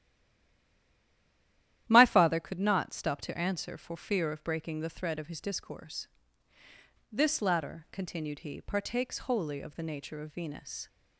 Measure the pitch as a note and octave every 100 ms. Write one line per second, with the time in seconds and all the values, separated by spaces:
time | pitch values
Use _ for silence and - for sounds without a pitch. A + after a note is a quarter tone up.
0 | _ _ _ _ _ _ _ _ _ _
1 | _ _ _ _ _ _ _ _ - A3+
2 | B3+ G3+ E3 E3 - F3 G#3 F#3 - -
3 | E3 C#3+ - - F3 F3 - - - E3+
4 | - G3 D#3 D3+ - D#3+ E3 D#3 D#3+ -
5 | F3 D#3 D#3 E3 - E3 - D3 D#3 -
6 | - _ _ _ _ - - - - _
7 | _ G#3+ D4 - G3+ E3+ C#3+ D#3+ - -
8 | F3+ E3+ D3+ D3 D3+ C#3+ - G3+ G3+ A#3+
9 | B3+ - - A#3+ D#3 C#3+ D#3 D#3 D#3+ D3
10 | - D3+ D3+ F3 E3 C#3+ - - - _
11 | _